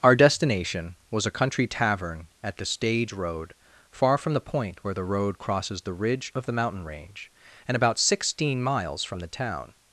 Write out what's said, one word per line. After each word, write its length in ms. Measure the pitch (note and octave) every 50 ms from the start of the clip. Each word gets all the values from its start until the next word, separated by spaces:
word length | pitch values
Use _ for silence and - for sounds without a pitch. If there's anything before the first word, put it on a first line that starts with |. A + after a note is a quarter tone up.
| -
Our 120 | B2+ B2+
destination 800 | B2 C#3+ D3 - - E3 C#3+ G#2+ F#2 E2+ - - F#2 E2 F2 F2 _ _ _
was 160 | A2+ G#2+ G2+
a 40 | G#2+
country 360 | - - C3 C3+ - - B2+
tavern 600 | A2 - - A#2+ G#2+ G#2 F#2+ F2+ E2+ E2 D#2+ D#2+ - _ _ -
at 140 | G#2 -
the 80 | - G2
stage 480 | - - - - A2+ A2+ A#2 A#2+ G#2+ G#2
road, 400 | G2 F2+ E2+ E2 D#2+ D#2+ E2+ - _ _ - - - _ _
far 260 | - - C3+ B2+ C#3
from 160 | D3 - E3 D3+
the 80 | C3+
point 380 | - - - C#3+ A#2 F#2+ F#2 - -
where 120 | G2+ F#2+
the 80 | G2 F#2
road 340 | F#2 G2+ G2+ G2+ G2+ F#2
crosses 460 | _ - - G2+ F#2+ - - G2+ F#2 _
the 100 | G2+ F2+
ridge 400 | F2 G#2 A2+ B2+ C3 - - _
of 120 | C3 B2
the 80 | - A#2+
mountain 320 | A#2+ A#2 A#2 G2 F#2+ E2+
range, 480 | D#2 D2+ D2 D#2+ F#2 G2 - - - _ _ - - - - -
and 80 | - B2
about 240 | A#2 B2 A#2 A2 -
sixteen 640 | - - D3+ - - - - - D#3 D3 C3 B2+ B2
miles 400 | C3+ C#3 A#2+ F2+ D2+ C#2+ - -
from 160 | - G2 F2+
the 80 | F2
town. 460 | E2 - - C3 A#2 F2+ C#2+ A#1 - _ _ _ _